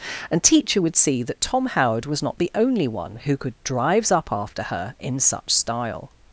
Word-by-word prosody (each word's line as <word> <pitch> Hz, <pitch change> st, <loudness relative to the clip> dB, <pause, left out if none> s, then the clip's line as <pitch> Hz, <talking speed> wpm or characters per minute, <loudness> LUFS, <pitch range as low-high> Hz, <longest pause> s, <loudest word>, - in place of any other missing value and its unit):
And -, -, 0 dB
Teacher 300 Hz, -10 st, +5 dB
would 165 Hz, -1 st, -2 dB
see 130 Hz, -5 st, +4 dB
that -, -, -9 dB
Tom 260 Hz, 0 st, 0 dB
Howard 120 Hz, -, 0 dB
was 150 Hz, 0 st, -4 dB
not 145 Hz, -, -5 dB
the 175 Hz, -, -2 dB
only 225 Hz, -, +1 dB
one 110 Hz, -1 st, -9 dB
who 140 Hz, -1 st, 0 dB
could 130 Hz, -3 st, -8 dB
drives 170 Hz, -, +1 dB
up 175 Hz, -4 st, +1 dB
after 100 Hz, +1 st, -6 dB
her -, -, -7 dB
in 130 Hz, +1 st, -6 dB
such 130 Hz, -, +3 dB
style. 115 Hz, -1 st, -1 dB
145 Hz, 200 wpm, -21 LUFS, 120-195 Hz, -, Teacher